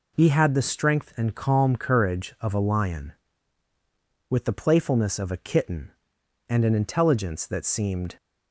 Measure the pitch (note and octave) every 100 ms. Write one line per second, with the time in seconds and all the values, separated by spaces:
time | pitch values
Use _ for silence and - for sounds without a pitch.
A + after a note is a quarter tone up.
0 | _ - D#3+ C#3+ D#3 C3+ - - D3+ D3+
1 | - - A2+ - - C3+ C3+ B2 - B2+
2 | G2 F2+ - - A2 G2+ G2+ G#2+ F#2+ D#2+
3 | C#2+ - _ _ _ _ _ _ _ _
4 | _ _ _ B2+ - G#2+ - E3 - B2
5 | G#2 - F#2 F2+ - E3 - E2+ C#2+ _
6 | _ _ _ _ _ A#2 A2+ A2 G#2 -
7 | E3 A#2+ F#2+ D#2 - F#2 - - G2+ F#2
8 | F2+ - _ _ _